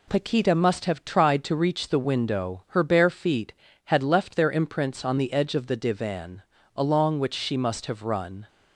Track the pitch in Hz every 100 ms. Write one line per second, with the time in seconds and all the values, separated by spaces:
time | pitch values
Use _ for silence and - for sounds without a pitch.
0 | _ 196 - 226 196 165 185 180 - 156
1 | - 190 156 143 - 156 175 180 - 147
2 | 131 131 113 101 92 92 _ 185 156 170
3 | 175 - 180 131 104 _ _ _ - 147
4 | 135 175 - - 156 156 156 - 135 -
5 | 127 135 131 127 120 151 123 120 120 104
6 | 110 92 87 92 _ _ _ - 139 151
7 | 156 151 135 - - 135 123 110 - 107
8 | 107 104 90 95 110 _ _